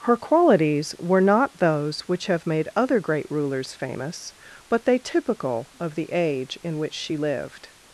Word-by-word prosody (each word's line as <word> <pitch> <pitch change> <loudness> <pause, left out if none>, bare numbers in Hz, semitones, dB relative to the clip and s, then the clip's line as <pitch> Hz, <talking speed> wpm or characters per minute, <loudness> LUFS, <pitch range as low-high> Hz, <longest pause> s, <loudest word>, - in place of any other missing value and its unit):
Her 240 0 +5
qualities 160 - +4
were 185 +2 +3
not 210 +8 +4
those 150 -3 +1
which 180 0 -3
have 175 -4 -1
made 155 -1 0
other 245 +3 +3
great 155 -5 -3
rulers 140 -3 -3
famous, 135 +4 -8 0.3
but 230 -1 0
they 250 -1 +5
typical 215 - -3
of 170 -3 -6
the 165 -1 -5
age 145 -7 -2
in 165 -2 -5
which 155 0 -5
she 160 - -4
lived. 150 -1 -5
165 Hz, 165 wpm, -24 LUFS, 150-205 Hz, 0.3 s, Her